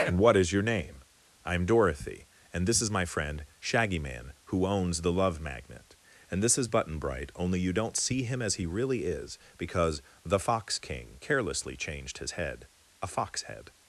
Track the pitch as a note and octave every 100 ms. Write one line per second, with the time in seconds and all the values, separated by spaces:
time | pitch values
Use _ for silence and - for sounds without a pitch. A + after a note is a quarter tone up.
0 | F2 F2 A2+ G2+ F2 G2 G#2+ G#2+ C#2 -
1 | - _ _ _ E2+ F2 F2+ A2+ G2 C#2+
2 | - G1+ - - - F2 F#2 - A2+ G2+
3 | F2 - D2 D2 C#2+ - - B2 A2 E2+
4 | C#2+ A#1+ B1+ - - F#2+ F#2 G2+ F2+ E2
5 | F2 F2 F#2+ E2 D2+ B1 - A#1 - -
6 | - - - F2+ A2+ C#3+ A#2+ A2+ - D#2
7 | C#2 C2 D#2+ - F2+ F#2 F2+ F#2 A2 -
8 | - B2+ A#2+ B2+ A2 - E2+ F#2+ C3+ B2
9 | E2 D2 A#1+ - - - E2 F#2 E2 D2
10 | - - E2 F#2+ - A2+ - - - C2
11 | A1 A1 - C#3 F#2 C#2 B1+ C2 - D2
12 | C2+ - C2+ - D#2 B1+ - _ _ _
13 | F#2 - A#2+ - - D2+ - _